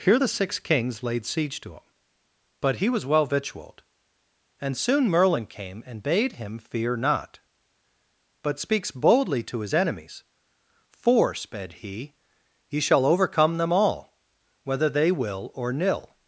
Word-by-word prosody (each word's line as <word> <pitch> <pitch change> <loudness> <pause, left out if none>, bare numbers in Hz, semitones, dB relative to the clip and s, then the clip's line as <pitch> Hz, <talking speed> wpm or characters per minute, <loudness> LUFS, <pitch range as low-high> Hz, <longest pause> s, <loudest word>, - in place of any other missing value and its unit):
Here 205 +6 +6
the 265 -1 +3
six 195 0 -1
kings 125 -6 0
laid 120 -2 -3
siege 150 -2 -2
to - - -14
him, - - -19 0.8
but 135 -1 +1
he 200 +6 +1
was 240 -4 -1
well 155 +1 +3
victualled; 140 +1 -5 0.8
and 135 -2 -4
soon 260 - +2
Merlin 170 -8 +3
came 100 +1 -12
and 115 -5 -13
bade 205 - +2
him 115 0 -10
fear 115 +2 -3
not, 140 +5 -1 1.0
but 145 -1 -3
speaks 215 -4 -1
boldly 140 - +3
to 120 - -7
his 105 +7 -4
enemies, 185 +4 -1 0.7
"for," 240 0 +3
sped 95 -6 -8
he, 115 +9 -10 0.5
"ye 150 - -3
shall 145 -3 +4
overcome 165 -1 +3
them 165 +1 0
all, 200 +3 +1 0.5
whether 135 +3 0
they 150 +4 +2
will 105 - -3
or 125 -1 -4
nill." 185 +8 -1
145 Hz, 150 wpm, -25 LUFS, 120-180 Hz, 1.0 s, Here